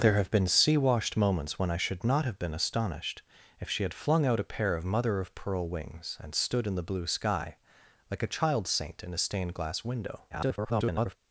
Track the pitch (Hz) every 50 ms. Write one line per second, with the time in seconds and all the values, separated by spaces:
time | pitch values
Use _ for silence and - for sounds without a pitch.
0 | - 110 98 104 98 - - 101 95 90 - - - 151 156 147 135 135 123 113
1 | - - - 110 104 101 95 82 71 73 - - 95 87 85 87 - - 95 87
2 | - 117 135 151 156 127 98 - 90 82 78 80 - - - 120 113 98 80 -
3 | - - - - _ _ - - - - _ - - - - - 101 87 - -
4 | - 143 156 165 147 131 117 110 - _ - - 110 98 87 82 82 92 98 113
5 | 120 117 104 95 92 - _ - - 101 95 92 87 82 87 82 73 - 82 82
6 | 82 - - - - 80 80 - - - - 123 113 107 95 90 87 90 98 92
7 | 85 85 - - - 110 101 82 71 - - _ _ _ - - - - _ _
8 | _ _ 101 - 117 104 - - 165 160 147 117 92 - - - 78 78 - -
9 | - 90 87 82 - - - 98 92 87 85 - 82 78 80 - - 117 127 120
10 | 98 - - - - _ - - - 135 - - 107 - 117 110 113 113 85 107
11 | - 95 - _ _ _